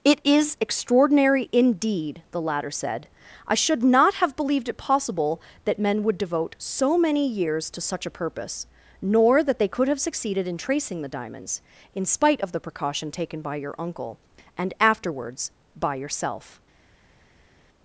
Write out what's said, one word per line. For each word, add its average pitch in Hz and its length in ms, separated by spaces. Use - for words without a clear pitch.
"It 294 200
is 294 360
extraordinary 269 920
indeed," 208 800
the 170 100
latter 147 300
said. 120 360
"I - 60
should 247 300
not 262 320
have 330 200
believed 277 320
it 240 100
possible 170 640
that 208 120
men 208 240
would 208 160
devote 165 400
so 277 400
many 294 300
years 165 440
to - 100
such - 260
a 156 80
purpose, - 500
nor 226 420
that 269 160
they 208 80
could 254 220
have 277 100
succeeded 196 480
in 175 100
tracing 262 440
the 139 80
diamonds 117 520
in 190 100
spite 294 360
of 180 120
the 170 80
precaution 151 500
taken 160 300
by 147 160
your 143 200
uncle, 151 440
and 180 220
afterwards 143 720
by 151 220
yourself. 135 640